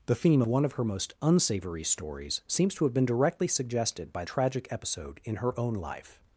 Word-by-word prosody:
The 120 - +3
theme 150 +1 +5
one 130 +5 +3
of 140 - 0
her 125 -4 -3
most 100 -3 -3
unsavory 100 - +2
stories 75 -3 -1
seems 190 +2 +2
to 160 - +1
have 135 -3 +1
been 130 -1 +4
directly 140 +9 +2
suggested 120 - -1
by 90 - -6
tragic 130 +7 -1
episode 70 +1 -6
in 110 -2 -5
her 125 +1 -3
own 120 -1 -1
life. 85 -9 -10
120 Hz, 200 wpm, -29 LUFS, 90-135 Hz, -, theme